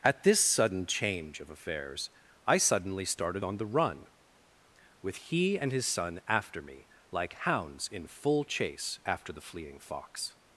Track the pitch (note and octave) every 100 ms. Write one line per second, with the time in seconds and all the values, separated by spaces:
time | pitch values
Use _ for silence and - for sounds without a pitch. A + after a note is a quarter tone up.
0 | C3+ - - G#3+ - - A2 F#2+ F2+ -
1 | G#2 F#2 D#2 D2 D2 D2+ - D#2 C#2 C#2+
2 | - - - - - F3 - G2+ F#2 F#2+
3 | F2+ - F2 F#2+ F#2+ G2+ G#2+ C3 D#3 C#2
4 | - _ - _ _ _ _ - - -
5 | F#2+ - - E3 F#3 G3 C#3 C3 B2 -
6 | F2 F2 - A2 - E2 C#2+ C2+ - -
7 | - F2+ F2 - F3 C#3 D#2+ C#2 - G2+
8 | D#2 - C#3+ D3 C#3+ - F2+ C#2+ - -
9 | - F2+ - D#2 - F2 D2+ C#2 - C#2+
10 | - - - - _